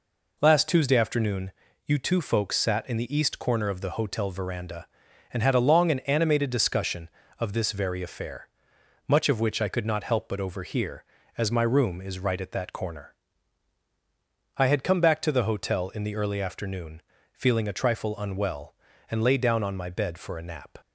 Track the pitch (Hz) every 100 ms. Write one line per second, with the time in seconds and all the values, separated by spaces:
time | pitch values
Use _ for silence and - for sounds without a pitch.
0 | _ _ _ _ 151 151 - 175 135 123
1 | 113 117 107 98 92 _ _ _ - 147
2 | - 180 - 110 101 - - 107 - 113
3 | 120 147 151 - - 117 104 92 95 -
4 | 107 - 101 92 92 90 90 85 - _
5 | _ _ _ 120 123 127 123 165 175 131
6 | - 147 165 151 139 120 - 113 101 87
7 | 82 _ _ _ 110 107 107 98 95 92
8 | 90 - 82 65 - _ _ _ _ _
9 | - 147 - 110 113 - 104 - 110 107
10 | - 110 - 98 95 92 87 131 90 69
11 | _ _ _ - 110 117 117 135 110 87
12 | 95 92 95 92 92 98 92 - 90 78
13 | - _ _ _ _ _ _ _ _ _
14 | _ _ _ _ _ - 131 143 - 185
15 | 160 156 - 131 104 107 - 101 92 107
16 | 104 104 104 101 95 - 98 95 82 80
17 | _ _ _ _ 127 113 104 - 127 113
18 | 110 101 101 95 98 73 73 _ _ _
19 | _ 110 117 135 117 117 101 95 90 90
20 | 98 85 - 82 85 80 - - _